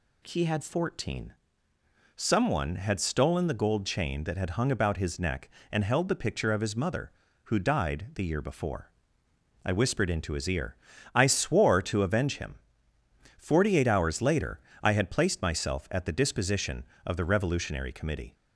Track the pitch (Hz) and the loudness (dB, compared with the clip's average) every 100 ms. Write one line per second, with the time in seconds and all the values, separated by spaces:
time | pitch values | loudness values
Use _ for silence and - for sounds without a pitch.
0 | _ _ - 170 170 156 - 170 165 - | _ _ -6 -2 0 0 -2 -4 -4 -4
1 | - 69 - - _ _ _ _ _ _ | -8 -8 -10 -18 _ _ _ _ _ _
2 | _ - - 185 247 82 71 87 98 98 | _ -8 0 2 4 0 -2 -4 -2 -2
3 | - - 143 175 175 110 107 107 98 - | 0 2 2 2 0 0 0 0 -2 -4
4 | 76 69 82 87 95 - 127 110 107 95 | -2 -2 -4 -4 -4 0 0 2 0 0
5 | 92 - 87 67 - - - 107 98 135 | -2 -2 -4 -4 -10 -20 -4 -2 0 0
6 | 190 185 113 - 110 107 110 110 165 123 | 0 -2 -4 -2 -2 0 -2 -2 -4 -4
7 | - _ _ _ - 107 90 147 80 73 | -10 _ _ _ -2 0 2 0 0 -4
8 | 101 - 90 76 62 - 78 65 - _ | -8 -6 -4 -4 -6 -8 -8 -8 -12 _
9 | _ _ _ _ _ _ - 92 131 - | _ _ _ _ _ _ -2 2 2 2
10 | 90 82 - 71 71 90 64 - - - | 0 0 -2 -4 -2 -2 -4 -12 -20 -20
11 | - 120 135 - - 170 185 92 - 107 | -2 4 4 4 2 4 6 4 2 0
12 | 95 110 139 - 50 - _ _ _ _ | 2 2 0 -4 -12 -14 _ _ _ _
13 | _ _ - _ - 156 208 175 120 101 | _ _ -20 _ 2 4 6 4 4 4
14 | 82 78 123 147 57 - _ - 107 104 | 2 2 0 0 -2 -10 _ -2 2 2
15 | 95 - 180 - 90 80 - 67 - 92 | 2 2 0 0 -2 -2 -2 -4 -4 -4
16 | - 80 139 - 92 101 - 64 - _ | -2 0 -2 -2 -2 -2 -2 -8 -10 _
17 | - 87 85 104 92 85 - 71 65 - | -6 -2 0 2 2 -2 -2 -6 -6 -6
18 | 78 71 60 _ _ | -6 -6 -8 _ _